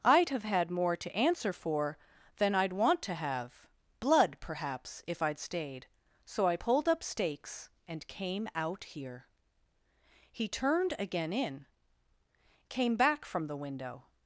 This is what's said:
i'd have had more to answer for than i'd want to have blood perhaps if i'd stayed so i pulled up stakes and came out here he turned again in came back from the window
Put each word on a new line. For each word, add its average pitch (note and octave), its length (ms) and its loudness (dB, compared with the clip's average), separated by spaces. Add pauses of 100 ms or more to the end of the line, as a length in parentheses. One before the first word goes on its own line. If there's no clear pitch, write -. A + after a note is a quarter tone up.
i'd D#4+ 260 8
have B3+ 140 -2
had F3+ 280 0
more F3 240 2
to - 200 -10
answer A3+ 380 2
for D3+ 440 -2 (400)
than G3+ 180 2
i'd F#3+ 180 2
want B3 300 2
to F#3 120 -6
have C3+ 540 -6 (320)
blood B3 400 4
perhaps C#3+ 680 -8
if E3+ 140 -4
i'd D3+ 180 0
stayed C#3+ 480 -6 (380)
so G3 220 2
i F3 100 4
pulled C4+ 340 2
up E4 140 2
stakes - 680 -6 (160)
and D#3+ 200 -10
came G3 480 -4
out E3 300 -4
here B2+ 420 -12 (1040)
he A3 180 -4
turned E4 500 0
again E3+ 340 -2
in D3 340 -4 (1000)
came A#3+ 280 0
back D4 280 2
from E3 220 -4
the D3 100 -6
window C3+ 500 -8 (200)